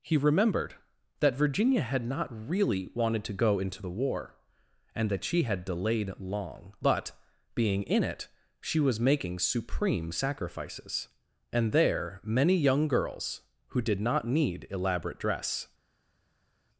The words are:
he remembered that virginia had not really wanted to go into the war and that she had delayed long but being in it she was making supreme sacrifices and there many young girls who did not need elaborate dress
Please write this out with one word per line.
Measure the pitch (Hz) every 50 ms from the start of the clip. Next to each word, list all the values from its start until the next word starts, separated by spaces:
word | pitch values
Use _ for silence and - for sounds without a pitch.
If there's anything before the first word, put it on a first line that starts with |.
he | _ - 160
remembered | 143 139 147 147 180 226 226 165 87 76 73 - - _ _ _ _ _ _ _ _
that | 151 143 123
virginia | 127 147 147 131 170 220 262 262 196 123
had | 110 135 127 117
not | 120 135 156 175 -
really | 120 110 107 127 175 202 202 143 101 95 92 - -
wanted | 117 117 113 113 107 -
to | - 101
go | 95 117 110 104 92
into | 98 95 - -
the | 107 90
war | 87 104 131 135 104 85 64 - - _ _ _ _ _ _ _ _ _ _ _ _
and | - 113 104
that | 101 92 -
she | - - 175
had | 143 117 104 90 90
delayed | - 90 85 92 110 117 110 104 95 - -
long | 95 92 98 104 95 80 57 50 - 95 - -
but | - 139 110 90 - - - - _ _ _ _ _ _ _
being | - 117 104 98 98
in | - - 196 233
it | 147 90 82 - - - _ _ _ _ _ _
she | - - - 160
was | 147 135 113 107
making | 117 131 151 143 - 87 90 90
supreme | - - - 117 113 - - - 208 202 123 85 80 82
sacrifices | - - - 139 143 - 92 85 - 80 76 76 - - - - - - - _ _ _ _ _ _ _ _ _
and | - 120 117 110
there | 113 151 165 117 85 82 82 85 90 92
many | - 107 110 123 143 175 190
young | 180 143 135 131 143 156
girls | 147 131 104 82 69 - - - - - - _ _ _ _ _ _
who | - 127
did | 113 117 104 98
not | 104 117 135 151 -
need | 117 127 160 151 101 85 - - -
elaborate | 98 92 92 95 92 90 87 87 - -
dress | - 110 92 - - - - - - _ _ _ _ _ _ _ _ _ _ _ _ _ _ _ _ _ _ _ _ _ _